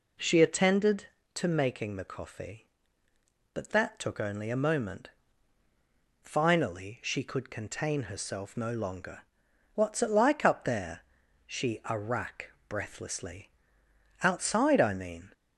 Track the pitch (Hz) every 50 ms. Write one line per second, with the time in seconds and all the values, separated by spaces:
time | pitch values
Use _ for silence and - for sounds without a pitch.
0 | _ _ _ - - - - 165 160 156 - - 190 190 190 202 196 214 208 202
1 | - - _ _ _ _ _ - - 175 165 156 139 127 120 - 117 104 101 95
2 | - - - - 82 - - - 87 90 101 110 _ _ _ _ _ _ _ _
3 | _ _ _ _ _ _ _ _ _ _ _ - - - - 214 220 - - _
4 | - 113 - - 110 104 101 104 107 110 123 131 139 151 160 143 113 95 92 101
5 | - - _ _ _ _ _ _ _ _ _ _ _ _ _ _ _ _ _ _
6 | _ _ _ _ _ - - 151 156 165 175 170 143 95 85 90 95 101 117 -
7 | - - - 143 - - - 135 123 - - 113 107 101 - - 151 151 151 143
8 | 120 98 104 92 - - - 98 98 - - 127 113 113 120 113 104 92 92 90
9 | - 87 82 - _ _ _ _ _ _ _ _ _ _ _ - 214 214 - -
10 | 240 220 214 208 233 285 302 - - 185 147 - - 139 120 104 90 82 85 -
11 | _ _ _ _ _ _ _ _ _ _ - - - 123 110 - - - 117 107
12 | 101 110 123 110 92 - - - - - _ _ _ _ 104 104 95 - - -
13 | 101 92 - - - 87 87 98 - _ _ _ _ _ _ _ _ _ _ _
14 | _ _ _ _ - 185 180 170 - - - 208 262 302 294 214 135 107 95 92
15 | 92 87 85 82 87 95 - _ _ _ _